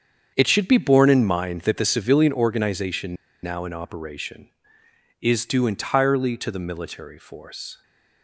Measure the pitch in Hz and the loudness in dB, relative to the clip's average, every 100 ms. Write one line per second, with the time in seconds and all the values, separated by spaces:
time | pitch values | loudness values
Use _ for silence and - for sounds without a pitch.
0 | _ _ _ - 131 - 190 254 - 135 | _ _ _ 0 2 2 4 2 6 6
1 | 135 135 104 87 90 87 110 107 110 120 | 8 6 4 0 -2 -2 -2 0 -2 -2
2 | 101 143 156 131 117 110 107 95 95 90 | 2 4 4 2 0 0 -2 -2 -6 -6
3 | 90 90 _ _ 87 87 87 85 87 85 | -8 -10 _ _ -8 -6 -6 -8 -10 -10
4 | 78 76 - - - _ _ _ _ _ | -12 -10 -12 -14 -20 _ _ _ _ _
5 | _ _ 117 117 - 131 120 98 - 135 | _ _ 0 0 0 0 0 -2 0 2
6 | 135 135 127 120 - 95 87 85 82 - | 2 2 -2 -4 -6 -6 -6 -6 -8 -10
7 | 73 76 - 78 76 - - - _ _ | -16 -18 -18 -18 -16 -16 -16 -18 _ _
8 | _ _ | _ _